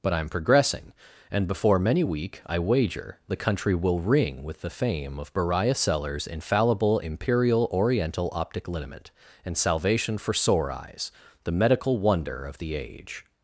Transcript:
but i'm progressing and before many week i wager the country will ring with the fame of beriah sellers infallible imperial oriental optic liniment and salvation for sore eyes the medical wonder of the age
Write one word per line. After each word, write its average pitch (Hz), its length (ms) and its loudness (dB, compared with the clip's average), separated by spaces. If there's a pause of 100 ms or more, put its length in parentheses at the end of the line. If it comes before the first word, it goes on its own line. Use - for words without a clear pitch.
but 92 100 0
i'm 80 160 -2
progressing 120 640 2 (360)
and 98 180 0
before 98 320 4
many 123 240 2
week 85 440 -4
i 85 120 -2
wager 104 600 0 (100)
the 95 80 -2
country 101 380 0
will 87 260 2
ring 82 440 2
with 78 180 -8
the 85 80 -6
fame 71 500 -4
of - 140 -12
beriah 92 420 2
sellers 73 500 -2
infallible 107 760 2
imperial 120 720 2
oriental 90 600 0
optic 85 340 -4
liniment 80 440 -8 (340)
and 87 140 -4
salvation 98 600 0
for - 160 -4
sore 78 380 2
eyes - 400 -12 (320)
the 87 80 -2
medical 120 460 4
wonder 78 460 0
of 71 140 -10
the 78 160 -6
age - 500 -10 (200)